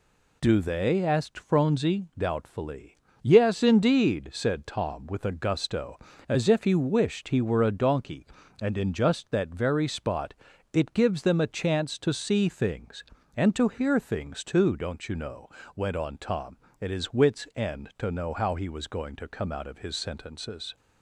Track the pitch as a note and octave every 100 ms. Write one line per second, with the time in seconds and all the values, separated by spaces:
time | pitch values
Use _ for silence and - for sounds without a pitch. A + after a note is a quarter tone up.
0 | _ _ _ _ A#2+ G#2+ F2 E2+ G#2 F#3
1 | F3 D3+ - - _ D3+ D3+ C#3+ D3+ G3
2 | F3+ - F#2 D#2 - - D2+ C#2 - _
3 | _ _ B2 G3+ A#3 G3+ A#3+ A3 A3 C4+
4 | F#3+ E2+ C2+ - A#2 E2 - - E2 C2+
5 | D2 G2+ G2+ E2+ G#2+ F#2+ - E2+ C2+ -
6 | - - - C3 B2 A3+ G3 F#3 C3+ A3
7 | D#3+ - - C3 A2+ A2+ A2+ G2+ B2 C#3
8 | - C#2+ - - - - G#2 G2+ G2 E2+
9 | B2+ C3 - G#2+ E2+ F2+ B2 D3+ D#3 -
10 | - E2+ C#2+ - - - _ D#3+ D#3 -
11 | A#3+ F3 F#3 E3+ D#3 - E3+ D3+ D#3 -
12 | - C#3+ - G#3 G3 - G#2 D2+ - -
13 | - - _ - G3 G3+ A#3 - C4+ C4+
14 | - F2+ D2 D2 - E3+ F#3+ E2+ F2 E2+
15 | - F2 D2 - - - - - G2 E2+
16 | D2+ - - F2 B1+ - _ _ F#2+ F#2+
17 | F2 A#2 C#3+ - - - G2+ C#2 C#2 -
18 | G2 F2 E2+ D#2+ G#2 E2+ F#2 D#2 D#2 F2+
19 | D2 C#2+ - - F#2+ D2 C#2+ C2 F2+ -
20 | - E2 D#2+ D#2+ - F2 - - _ _